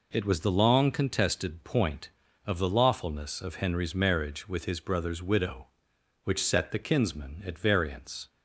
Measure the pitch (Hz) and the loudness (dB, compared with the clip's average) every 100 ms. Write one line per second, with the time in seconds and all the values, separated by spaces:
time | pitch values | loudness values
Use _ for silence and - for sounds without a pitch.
0 | _ 120 101 87 104 92 113 127 139 127 | _ -2 0 2 2 4 6 6 4 0
1 | 139 - 92 - 92 80 - 123 87 71 | -2 2 0 0 -6 -8 -2 0 0 -2
2 | - _ _ _ - 90 92 104 127 120 | -14 _ _ _ -6 -2 0 4 4 2
3 | 85 76 73 - 92 - 95 87 87 92 | -4 -6 -8 -8 -10 -4 -2 0 -2 0
4 | 95 85 73 73 - 90 - 85 - 90 | 2 2 -2 -8 -6 -6 -4 -6 -2 -2
5 | 82 82 90 104 90 65 - _ _ _ | -2 -6 0 0 0 -6 -18 _ _ _
6 | _ _ - 92 - 87 - - - 156 | _ _ -4 -2 2 0 0 -8 0 2
7 | 101 76 69 78 95 80 107 98 76 65 | 2 -2 -10 -10 -10 -2 2 4 2 -6
8 | - - - _ | -14 -16 -16 _